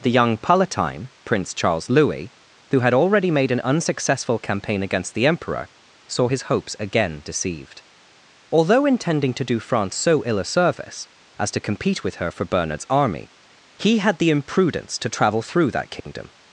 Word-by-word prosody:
The 125 - +1
young 120 -2 +4
Palatine, 175 - +1 0.2
Prince 100 -7 -2
Charles 80 -1 -1
Louis, 150 +3 +2 0.4
who 135 - +4
had 125 -1 +3
already 185 +8 +4
made 135 -5 +2
an 125 0 0
unsuccessful 130 -3 0
campaign 100 0 -3
against 95 -1 -3
the 115 +6 +3
Emperor, 160 +2 -2 0.4
saw 125 - +1
his 125 +1 -1
hopes - - -2
again 100 -7 -1
deceived. 80 -8 -6 0.7
Although 210 - +5
intending 170 - +1
to 135 - -5
do 120 -2 -1
France 105 -4 -2
so 160 -4 +3
ill 115 -4 -1
a 95 - -4
service, 175 -4 -1 0.3
as - - -2
to - - -2
compete 190 - -3
with - - -5
her - - -4
for - - -6
Bernard's - - -2
army, - - 0 0.5
he 220 +3 +3
had 205 -4 +1
the 165 - +3
imprudence 150 +2 0
to - - -3
travel 110 +1 +1
through 170 +8 +1
that - - -5
kingdom. 75 - -13
130 Hz, 170 wpm, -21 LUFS, 110-170 Hz, 0.7 s, Although